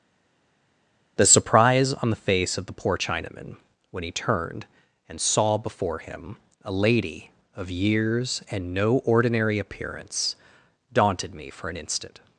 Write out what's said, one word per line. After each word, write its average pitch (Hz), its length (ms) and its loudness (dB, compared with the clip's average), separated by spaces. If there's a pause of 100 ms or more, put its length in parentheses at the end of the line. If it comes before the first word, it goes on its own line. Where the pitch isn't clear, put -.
(1160)
The 101 80 8
surprise 127 680 6
on 117 180 0
the 104 40 2
face 92 420 0
of 95 100 -8
the - 40 -14
poor 92 240 -2
Chinaman - 600 -6 (380)
when 92 100 -8
he 85 80 -6
turned 87 560 -4 (420)
and 82 120 -14
saw 107 360 2
before 92 420 -6
him 82 420 -14 (260)
a 104 80 -8
lady 98 600 0 (220)
of 92 160 -12
years 110 800 -2
and 90 220 -6
no 104 320 2
ordinary 117 540 2
appearance, - 760 -8 (540)
daunted 101 440 0
me 71 160 -12
for - 180 -12
an 87 80 -8
instant. - 460 -10 (180)